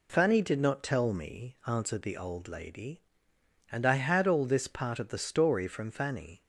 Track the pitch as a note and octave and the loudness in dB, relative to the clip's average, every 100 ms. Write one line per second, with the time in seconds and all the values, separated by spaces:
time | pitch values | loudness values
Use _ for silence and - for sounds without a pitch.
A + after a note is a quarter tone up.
0 | _ - F#3+ A3+ F3+ C#3+ C#3 C#3 - C3 | _ 2 6 4 4 2 2 0 0 2
1 | A#2+ F#2+ D#2 G2 B2 - - A#2 G#2+ G#2+ | 2 -2 -6 -10 -12 -10 -4 -2 -2 -4
2 | G2 F#2 F2+ F2 F2+ E2 E2 E2+ A#2 E3 | -6 -6 -6 -8 -8 -10 -10 -12 -12 -12
3 | _ _ _ _ _ _ _ A#2 C3 C3+ | _ _ _ _ _ _ _ 0 2 2
4 | C3 F3+ F#3+ D#3+ B2+ C3 - - B2 A#2 | 2 2 4 2 2 0 0 -6 -6 -4
5 | A2+ G#2 - - D#3+ G#2+ F#2 - A2 - | -6 -6 -2 2 4 2 -2 -6 -10 -6
6 | C#3 A#2 D#2 F2 | -6 -6 -10 -18